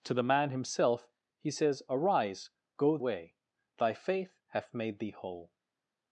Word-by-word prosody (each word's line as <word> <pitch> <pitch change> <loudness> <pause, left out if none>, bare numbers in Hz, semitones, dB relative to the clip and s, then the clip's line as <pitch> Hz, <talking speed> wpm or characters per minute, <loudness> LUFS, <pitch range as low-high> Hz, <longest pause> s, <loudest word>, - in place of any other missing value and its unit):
To - - -1
the 125 0 +2
man 140 +3 +4
himself 120 -2 +1 0.3
he 150 - -4
says, 145 -1 +1
"Arise, 130 - +2 0.3
go 150 +2 +5
way; 85 - -4 0.4
thy 115 -2 +3
faith 185 - -3
hath - - -5
made 110 -3 -4
thee 110 -3 -5
whole." 90 -3 -11
125 Hz, 145 wpm, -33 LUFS, 110-145 Hz, 0.4 s, go